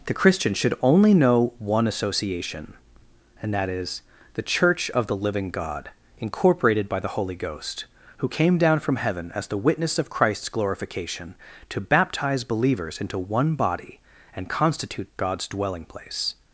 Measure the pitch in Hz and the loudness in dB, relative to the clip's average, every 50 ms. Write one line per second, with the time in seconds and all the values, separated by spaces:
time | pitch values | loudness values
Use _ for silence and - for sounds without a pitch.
0 | - - 123 - - 190 185 - - 110 98 - - 123 - - - 127 147 190 | -4 -6 -4 6 6 6 6 6 0 -2 -2 0 0 0 0 2 4 6 6 8
1 | 208 214 202 175 139 123 123 120 120 120 - - 110 101 107 110 113 110 - - | 8 8 8 8 6 6 6 6 4 2 0 -6 -2 0 2 2 2 0 0 -2
2 | 113 101 92 - 110 98 90 87 82 - - 78 73 - - - _ _ - - | -4 -2 -2 -2 -4 -4 -4 -4 -6 -8 -10 -12 -12 -14 -18 -20 _ _ -20 -20
3 | - - - _ _ _ _ - - 110 104 101 95 92 92 92 90 - - - | -20 -20 -20 _ _ _ _ -8 -6 -2 -2 -2 -2 -2 -4 -4 -6 -6 -8 -12
4 | _ _ _ - - - _ - - - - - 180 175 175 - - - - 127 | _ _ _ -20 -20 -10 _ -8 -4 -4 0 2 2 2 2 0 -4 -2 -2 -2
5 | 113 - 110 98 101 104 98 104 95 92 - 98 82 78 76 71 - - - _ | 0 0 -2 -2 0 0 0 0 -4 -2 -4 -6 -6 -4 -6 -8 -10 -12 -20 _
6 | _ _ _ - 120 107 - - - 180 175 - - 117 107 107 101 - 98 95 | _ _ _ -8 -8 -8 -4 4 4 4 4 6 4 2 2 2 0 -2 -4 -4
7 | 85 98 - - 98 92 90 90 - 82 76 73 - - - - - _ _ _ | -4 -4 -4 -4 -4 -4 -4 -6 -6 -8 -8 -8 -10 -10 -10 -12 -14 _ _ _
8 | _ - - - - 123 - - 156 175 180 165 170 160 156 151 - - 139 113 | _ -20 -6 -4 -4 -4 0 2 4 4 4 4 4 4 2 2 2 -2 -2 0
9 | 117 117 92 87 82 85 - 104 98 - 107 101 101 147 165 156 165 156 - - | -2 -4 -4 -4 -8 -6 -6 -6 -4 -4 -4 2 2 2 2 2 -2 -2 -2 -2
10 | 147 - - - 123 110 101 - - - - 113 104 98 95 - 101 - - - | -4 -4 0 0 0 0 0 -4 -8 -6 -4 -2 -2 -2 -2 -4 -8 -8 -6 -8
11 | 87 80 - - 87 85 - _ - - - - - _ - 120 98 - 143 165 | -8 -8 -10 -12 -12 -14 -16 _ -20 -20 -20 -20 -16 _ -6 -6 0 2 2 2
12 | 185 - - - - 139 139 131 120 - 117 107 120 139 131 98 82 80 - - | 2 0 -2 -4 -2 -2 -2 -2 -2 -2 0 2 2 2 2 0 -2 -8 -6 -6
13 | 107 95 - 98 92 98 104 117 139 160 160 131 120 92 87 85 - - - _ | -6 -4 -4 -6 -4 -2 0 2 2 2 2 2 0 0 0 -2 -8 -16 -20 _
14 | _ _ _ - - - - 95 92 - - - 151 165 156 - - - - - | _ _ _ -20 -20 -14 -12 -10 -8 -6 -2 0 2 0 0 -2 -8 -8 -8 -10
15 | 98 _ _ - 101 92 92 90 - - - 98 101 98 92 85 78 _ - - | -10 _ _ -4 -2 -2 -2 -4 -6 -8 -4 -4 -2 -2 -4 -6 -10 _ -14 -16
16 | - - - - - - - _ _ _ | -14 -10 -10 -6 -6 -8 -8 _ _ _